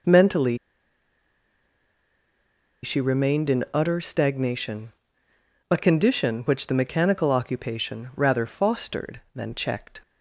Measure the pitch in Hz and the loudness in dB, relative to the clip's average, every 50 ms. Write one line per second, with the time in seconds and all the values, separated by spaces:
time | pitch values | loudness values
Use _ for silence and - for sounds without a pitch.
0 | _ 180 180 180 190 196 - 165 135 123 120 123 _ _ _ _ _ _ _ _ | _ 8 8 8 8 6 4 2 0 0 0 -2 _ _ _ _ _ _ _ _
1 | _ _ _ _ _ _ _ _ _ _ _ _ _ _ _ _ _ _ _ _ | _ _ _ _ _ _ _ _ _ _ _ _ _ _ _ _ _ _ _ _
2 | _ _ _ _ _ _ _ _ _ _ _ _ _ _ _ _ - - - 147 | _ _ _ _ _ _ _ _ _ _ _ _ _ _ _ _ -10 -4 -4 -2
3 | 127 135 131 135 139 135 143 151 156 143 131 127 120 - - 151 156 170 170 175 | 0 0 0 2 2 2 0 0 2 2 0 0 0 -2 -2 -2 -2 0 -2 -4
4 | - - - - 147 139 139 135 131 123 123 - - - 107 107 110 117 _ _ | -6 -4 0 0 0 0 0 -2 -4 -4 -4 -6 -6 -8 -8 -10 -10 -14 _ _
5 | _ _ _ _ _ _ _ _ _ _ _ _ _ _ 175 - - 185 160 156 | _ _ _ _ _ _ _ _ _ _ _ _ _ _ -2 2 4 2 4 4
6 | 180 240 262 - - 123 113 117 123 - 139 131 - - 135 131 127 - - 160 | 4 2 2 2 -2 -2 -2 -2 0 -2 -2 -2 -2 -2 0 0 0 0 0 0
7 | 170 190 196 - 165 143 131 127 117 - 127 123 - 120 113 113 - - 110 110 | 2 2 2 2 2 2 2 0 0 -2 -6 -6 -6 -8 -6 -6 -8 -8 -8 -12
8 | 117 127 127 - 143 139 131 123 113 113 - - 196 208 233 - - - - - | -12 -12 -4 0 2 2 2 2 -2 -4 -2 0 0 0 0 -2 -6 -8 -6 -8
9 | - - 107 - _ _ _ 135 110 110 117 - - - 120 107 - - - - | -8 -8 -14 -18 _ _ _ -10 -10 -8 -8 -6 -4 -4 -4 -6 -8 -16 -20 -20
10 | _ _ _ _ | _ _ _ _